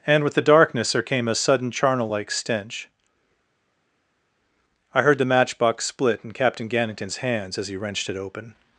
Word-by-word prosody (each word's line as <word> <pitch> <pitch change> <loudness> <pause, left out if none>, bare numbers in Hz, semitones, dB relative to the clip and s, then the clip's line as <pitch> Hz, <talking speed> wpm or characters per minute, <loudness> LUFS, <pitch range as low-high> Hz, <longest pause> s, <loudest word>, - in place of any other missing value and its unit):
And 150 0 +4
with 145 - -1
the 150 - +2
darkness 150 -6 +5
there - - 0
came 125 -4 -2
a 110 - -1
sudden 130 -2 +2
charnel 125 -1 0
like 105 -1 -5
stench. 115 0 -4 2.0
"I - - +4
heard 145 -1 +5
the 135 - +2
matchbox 125 -2 +1
split - - -1
in - - -13
Captain 115 - -1
Gannington's 110 -4 -3
hands 110 -8 -4
as 100 - -6
he 95 - -8
wrenched 100 -1 -5
it 95 - -6
open. 105 +4 -12
115 Hz, 170 wpm, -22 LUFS, 105-135 Hz, 2.0 s, darkness